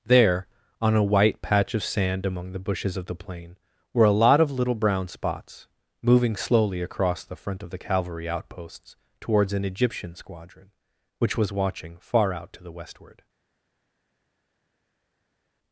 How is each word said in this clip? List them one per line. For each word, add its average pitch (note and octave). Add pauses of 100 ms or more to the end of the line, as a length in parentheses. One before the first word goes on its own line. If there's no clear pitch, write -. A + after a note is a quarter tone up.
There, G#2+ (340)
on A2
a G#2+
white G2+
patch G2+
of G#2+
sand F#2+
among F#2
the F#2
bushes F#2+
of F2+
the F2+
plain, F2 (360)
were A#2
a G#2
lot A#2
of D3+
little B2+
brown G2+
spots, - (340)
moving A#2+
slowly G#2
across F2+
the -
front F#2+
of F2+
the F#2
cavalry F2
outposts - (240)
towards G#2
an G2
Egyptian F#2+
squadron, - (480)
which -
was G#2
watching F#2+
far G#2
out E2+
to -
the F2
westward. E2+ (2500)